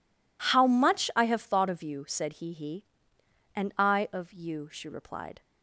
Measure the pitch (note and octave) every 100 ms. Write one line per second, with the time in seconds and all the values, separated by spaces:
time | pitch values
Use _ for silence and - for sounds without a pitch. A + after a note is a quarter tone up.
0 | _ _ _ _ - C4 C4 B3 C#4+ G4
1 | - - A#3 A3+ - G3 F#3+ F3 D#3 C#3+
2 | C#3 - D3+ D3+ E3+ E3 D3 F3+ _ _
3 | _ _ _ _ _ - G3+ - G3+ G3+
4 | G#3 F#3 F3 F#3 E3 D#3 D3+ - D#3 -
5 | - - D#2+ - _ _